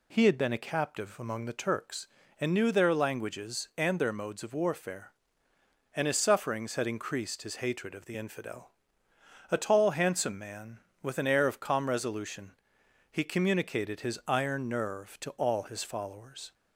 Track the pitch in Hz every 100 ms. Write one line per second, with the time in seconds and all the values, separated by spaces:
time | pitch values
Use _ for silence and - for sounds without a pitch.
0 | _ - 226 135 131 117 - 165 151 -
1 | 101 - 117 113 117 - - 160 - -
2 | - _ _ _ 151 185 226 202 180 156
3 | 139 131 107 98 104 120 - - 156 180
4 | 127 107 104 104 117 139 175 147 - 95
5 | 104 _ _ _ _ _ _ _ _ -
6 | 147 135 - 202 - 110 110 - 117 113
7 | - 135 104 - 110 - 123 120 98 98
8 | - 113 110 - 113 120 - _ _ _
9 | _ _ - - - 170 - 214 214 147
10 | 180 180 131 98 104 104 110 113 _ _
11 | 139 131 135 139 143 - - 135 135 123
12 | 120 107 104 - 98 _ _ _ _ _
13 | _ - 151 175 185 185 - 120 104 104
14 | 123 113 - 131 139 139 123 120 107 98
15 | 98 - - - 131 110 95 113 - 113
16 | 101 101 123 135 - _ _